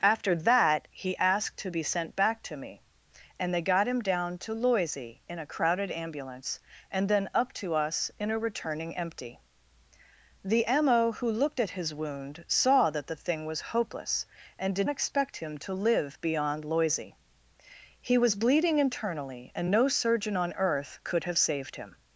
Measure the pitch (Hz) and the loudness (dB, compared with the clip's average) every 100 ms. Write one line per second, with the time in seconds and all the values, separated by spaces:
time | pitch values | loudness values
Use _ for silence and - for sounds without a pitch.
0 | 202 220 202 170 165 247 170 151 - - | 2 2 0 2 4 6 6 2 -2 -6
1 | 185 - 185 202 - - 190 165 156 175 | -6 0 2 2 -2 -6 -4 -4 -2 -4
2 | 165 - 202 226 - 143 120 101 _ _ | -4 0 0 0 -8 -10 -10 -14 _ _
3 | _ - - - 180 175 165 185 214 254 | _ -20 -20 -6 -2 0 2 2 2 0
4 | 196 180 175 180 - 226 247 233 165 143 | 0 -2 -2 -6 -6 0 2 2 0 -4
5 | 120 117 - 170 147 - 170 180 196 165 | -10 -14 -10 -10 -8 -2 0 0 -2 -4
6 | 165 147 131 127 - - _ - - 190 | -6 -8 -8 -10 -10 -10 _ -20 -6 -2
7 | 196 208 196 214 254 - 185 156 151 - | 2 2 2 0 0 -4 -2 0 0 -4
8 | - - 208 220 220 214 165 156 165 - | -6 -6 -4 -2 -4 -4 -6 -4 -4 -4
9 | 170 - 120 127 _ _ _ _ _ - | -6 -6 -12 -12 _ _ _ _ _ -20
10 | - _ _ _ 190 226 226 277 294 240 | -20 _ _ _ 0 2 4 4 6 4
11 | 233 220 240 220 294 - 208 190 160 147 | 4 2 -2 2 0 0 -2 -2 -4 -4
12 | 151 139 139 147 165 - 254 269 175 151 | -4 -4 -8 -12 -4 0 4 4 4 0
13 | - 160 - 156 156 156 - 233 233 - | -4 -4 -2 -2 -4 -6 -2 0 0 -4
14 | - - - - - - 190 190 202 277 | -6 -6 -6 -18 -20 -6 -2 0 0 0
15 | - 277 269 - 160 151 - 190 214 214 | -2 0 -2 -4 -8 -8 -6 0 2 2
16 | 143 - 165 156 147 151 151 160 160 139 | 0 -4 -2 0 -2 -4 0 2 2 0
17 | 104 - _ _ _ _ - - - _ | -8 -18 _ _ _ _ -20 -20 -20 _
18 | - 247 233 202 233 294 330 302 277 - | 2 4 4 2 4 4 4 4 2 0
19 | 202 156 139 123 123 - 175 208 269 - | -4 -4 -6 -10 -10 -4 2 4 4 2
20 | 233 233 220 190 175 - 190 143 147 - | 0 0 0 -2 -2 0 0 0 -4 -12
21 | - 175 175 170 - 143 131 - 104 - | -2 -2 0 -2 0 -2 -6 -10 -12 -16
22 | _ | _